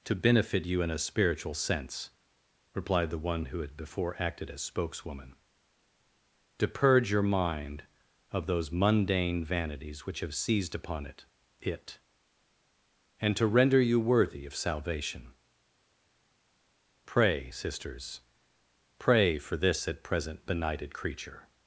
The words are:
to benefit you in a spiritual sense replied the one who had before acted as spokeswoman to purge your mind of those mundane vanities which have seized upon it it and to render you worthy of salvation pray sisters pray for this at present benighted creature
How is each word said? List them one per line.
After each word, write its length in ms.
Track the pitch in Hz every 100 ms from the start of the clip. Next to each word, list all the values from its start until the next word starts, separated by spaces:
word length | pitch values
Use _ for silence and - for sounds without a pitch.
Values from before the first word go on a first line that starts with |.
to 100 | -
benefit 500 | 98 117 120 - 95
you 160 | 87 90
in 80 | 85
a 80 | 78
spiritual 560 | - - 92 80 82
sense 560 | 76 - 82 69 - - _ _ _ _ _ _
replied 380 | - 87 90 82
the 80 | 82
one 280 | 82 85 71
who 120 | 85
had 180 | 73 73
before 420 | 76 - 87 -
acted 300 | 85 - 92
as 140 | -
spokeswoman 720 | - - 82 - 80 69 65 - _ _ _ _ _ _ _ _ _ _ _ -
to 100 | 107
purge 440 | - 139 131 107
your 100 | 104
mind 640 | 101 98 87 78 71 71 - _ _ _ _
of 160 | 98 85
those 240 | 87 76
mundane 720 | 87 101 110 95 92 90 87
vanities 640 | 80 87 80 71 76 73 -
which 140 | -
have 120 | 85
seized 400 | - - 107 90
upon 320 | 82 - 78
it 200 | 71 - - _ _ _
it 380 | 92 80 - - _ _ _ _ _ _ _ _ _ _ _ _
and 180 | 104 104
to 80 |
render 340 | 110 113 135 131
you 200 | 123 120
worthy 480 | 110 123 90 71 69
of 80 |
salvation 800 | - 90 76 80 78 - 76 62 _ _ _ _ _ _ _ _ _ _ _ _ _ _ _ _ _
pray 460 | - 127 107 76 65
sisters 720 | - 87 - - 64 - - _ _ _ _ _ _ _ _
pray 400 | - 117 95 76
for 200 | - 82
this 280 | 92 82 -
at 160 | 73
present 440 | - 87 78 78 -
benighted 500 | 87 80 78 73
creature 540 | - 85 76 - 71 - _